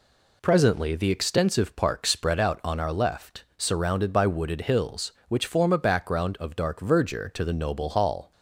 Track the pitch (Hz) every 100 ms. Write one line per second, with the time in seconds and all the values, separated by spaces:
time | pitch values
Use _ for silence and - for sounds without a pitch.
0 | _ _ _ _ - 180 135 82 78 80
1 | 98 92 - - 190 - 98 - 76 58
2 | - - 82 82 104 - 82 80 80 -
3 | 117 - - - _ _ - 87 87 92
4 | 101 101 98 82 80 85 - 127 80 -
5 | - _ _ 123 - 165 175 180 110 90
6 | - 85 90 95 82 76 82 78 95 165
7 | 127 60 50 - 85 82 76 73 76 104
8 | 95 50 - _